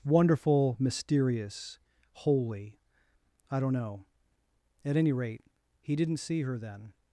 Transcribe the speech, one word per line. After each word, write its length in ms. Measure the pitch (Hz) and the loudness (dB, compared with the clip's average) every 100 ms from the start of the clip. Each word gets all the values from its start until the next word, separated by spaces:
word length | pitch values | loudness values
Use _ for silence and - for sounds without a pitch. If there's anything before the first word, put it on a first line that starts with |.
wonderful, 720 | 139 160 170 156 156 143 135 120 | 4 4 6 4 4 4 2 2
mysterious, 1000 | 131 - - 147 131 117 101 - - - _ _ _ | -2 -2 0 2 2 0 -6 -10 -16 -18 _ _ _
holy... 640 | - 156 139 117 101 104 - _ _ _ _ _ _ _ | -4 0 0 0 -6 -12 -18 _ _ _ _ _ _ _
I 60 | 135 | -2
don't 140 | 135 | 0
know; 320 | 131 113 101 98 _ _ _ _ _ _ _ | 0 -2 -8 -16 _ _ _ _ _ _ _
at 100 | 143 | -2
any 160 | 147 160 | 2 2
rate 300 | 127 120 113 _ _ _ _ | 0 -4 -8 _ _ _ _
he 140 | - | -6
didn't 220 | 147 165 156 | -2 0 -2
see 260 | - 165 | -4 -4
her 160 | 131 123 | -2 -6
then. 340 | 110 101 107 _ _ | -10 -14 -16 _ _